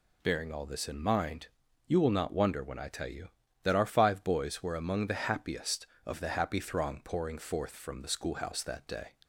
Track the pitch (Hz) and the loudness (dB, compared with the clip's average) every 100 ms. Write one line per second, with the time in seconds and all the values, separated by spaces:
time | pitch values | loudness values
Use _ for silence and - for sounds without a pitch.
0 | _ _ - 80 80 76 69 69 - 71 | _ _ 2 2 0 -6 -6 -6 -6 -2
1 | 87 110 78 80 - _ _ _ _ 170 | 2 2 0 -6 -14 _ _ _ _ 4
2 | 147 98 85 87 101 76 67 62 69 - | 6 4 2 4 2 2 -6 -8 -8 -6
3 | 64 69 - _ _ _ 92 95 107 - | -8 -8 -14 _ _ _ 4 4 6 6
4 | 107 95 - 82 71 - 90 82 85 98 | 6 6 2 2 0 -4 -4 -2 0 0
5 | 104 101 - 107 - - - - - _ | 0 -2 0 -2 -4 -6 -4 -4 -6 _
6 | - - 82 - 85 95 - 90 73 69 | -8 -4 -2 -2 0 -2 -2 -2 -2 -4
7 | - 90 80 80 - 82 69 - - 65 | -6 -4 -4 -6 -4 -4 -4 -8 -10 -10
8 | 67 - - - - - - 65 - 57 | -6 -4 -2 -2 -4 -4 -6 -8 -8 -10
9 | - _ | -10 _